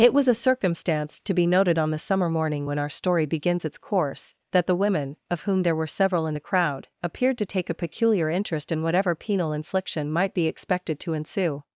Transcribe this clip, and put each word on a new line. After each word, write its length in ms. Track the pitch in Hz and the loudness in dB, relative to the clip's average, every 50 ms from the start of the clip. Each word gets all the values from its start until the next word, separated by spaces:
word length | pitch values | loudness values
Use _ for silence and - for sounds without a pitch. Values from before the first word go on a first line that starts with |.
It 140 | 220 247 226 | 6 6 6
was 120 | 285 269 | 4 4
a 60 | 254 226 | 4 2
circumstance 840 | - - 262 262 - - 175 170 - - - 156 151 151 151 - - | 4 2 2 2 2 0 0 0 0 0 0 0 0 -2 -6 -8 -10
to 140 | _ - 170 | _ 0 2
be 120 | 170 170 | 2 4
noted 320 | 175 180 185 196 185 165 | 4 4 4 4 4 2
on 140 | 165 156 156 | 2 2 0
the 80 | 156 156 | 0 -2
summer 280 | - - 196 190 185 | 0 0 0 2 2
morning 400 | 165 165 160 160 151 147 143 143 | 0 0 0 0 0 -2 -2 -2
when 140 | 143 143 147 | -2 -2 -2
our 100 | 147 147 | -2 -4
story 360 | - - - 180 180 170 156 | -6 -4 -2 0 2 2 2
begins 400 | 143 165 151 - 175 175 175 - | 0 -2 -2 0 0 0 0 -2
its 120 | 156 - | -4 -8
course, 560 | - - - 214 190 156 139 - - - - - _ _ _ - | -8 -8 -2 0 0 0 0 -2 -6 -10 -10 -12 _ _ _ 0
that 120 | 180 175 | 0 2
the 120 | - 180 | 2 0
women, 400 | 180 196 208 196 156 143 135 147 _ _ _ | 0 0 0 0 -2 -4 -6 -10 _ _ _
of 120 | 175 165 | -6 -4
whom 220 | - 202 190 190 175 | -2 0 0 2 2
there 120 | 170 160 | 2 0
were 140 | 160 160 151 | 0 -2 -4
several 360 | - - 190 190 185 165 160 | 0 0 0 2 2 0 0
in 100 | 160 | -2
the 160 | 151 151 _ - | -4 -4 _ -2
crowd, 400 | - 185 175 151 139 135 - _ _ _ | 0 0 0 0 -2 -6 -10 _ _ _
appeared 360 | - 170 - - 247 262 262 - | -8 -8 -2 0 0 0 2 0
to 80 | 208 | -4
take 240 | - - 190 175 - | -2 -2 -4 -2 -2
a 40 | 165 | -4
peculiar 540 | - 214 - - - 226 226 220 185 160 156 | -4 -4 -8 -2 0 2 2 2 2 2 0
interest 420 | 160 185 208 - - 151 - - | 0 -2 -2 -2 -4 -4 -2 -2
in 120 | 156 156 | -2 0
whatever 320 | 160 165 165 180 196 190 165 | 0 2 2 2 2 0 -2
penal 400 | _ - - 202 190 175 156 151 | _ -2 -2 0 0 0 0 -2
infliction 580 | 151 151 - - 190 - - - 160 147 147 | -4 -4 -2 -4 -4 -2 -2 -4 -4 -2 0
might 220 | 156 165 190 190 _ | 0 0 0 0 _
be 140 | 185 165 160 | 0 0 0
expected 520 | - - - - 180 180 _ - 151 - | -2 -4 -2 -2 -2 -2 _ -4 -6 -4
to 140 | - 170 160 | -4 -4 -4
ensue. 500 | 151 156 - - 196 185 165 143 147 - _ _ | -4 -4 -4 -2 0 0 0 -2 -4 -10 _ _